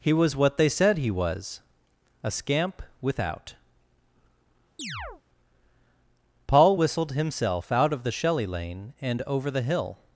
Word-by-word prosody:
He 155 - +3
was 160 -2 +3
what 140 0 +3
they 155 - +6
said 190 +7 +4
he 125 -8 -1
was, 90 -4 -4 0.6
a - - -3
scamp 165 +7 -2 0.2
without. 135 +1 -4 2.9
Paul 155 +8 +7
whistled 165 -2 0
himself 120 - -2
out 150 +6 +4
of 135 -5 -4
the 120 - -2
Shelley 165 -2 0
lane 90 +6 -9
and 125 0 -3
over 140 0 -2
the 135 -1 -2
hill. 165 +9 -3
140 Hz, 130 wpm, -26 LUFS, 120-160 Hz, 2.9 s, Paul